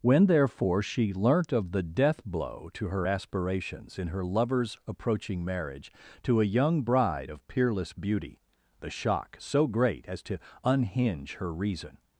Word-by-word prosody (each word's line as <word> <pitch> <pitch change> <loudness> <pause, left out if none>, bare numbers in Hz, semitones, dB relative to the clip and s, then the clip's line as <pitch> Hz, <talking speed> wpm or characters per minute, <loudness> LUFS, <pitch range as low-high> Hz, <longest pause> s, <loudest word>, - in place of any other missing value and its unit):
When, 135 +11 +8
therefore, 135 - +4
she 105 -1 0
learnt 140 - +3
of 105 -8 +1
the 95 -1 0
death 120 - +2
blow 85 -6 -6
to - - -5
her 95 -2 -1
aspirations 95 -1 -3
in 90 - -3
her 95 +3 -4
lover's 115 +4 0
approaching 105 -6 -3
marriage 80 -7 -6 0.3
to 120 -3 +4
a 110 - +5
young 140 +8 +3
bride 120 -9 +2
of 75 -4 -13
peerless 110 -10 0
beauty, 100 0 -4 0.4
the - - -9
shock - - -2
so 145 +2 +3
great 120 - +1
as - - -7
to - - -5 0.3
unhinge 120 - +1
her 90 -4 -5
reason. 95 -1 -4
105 Hz, 155 wpm, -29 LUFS, 90-125 Hz, 0.4 s, When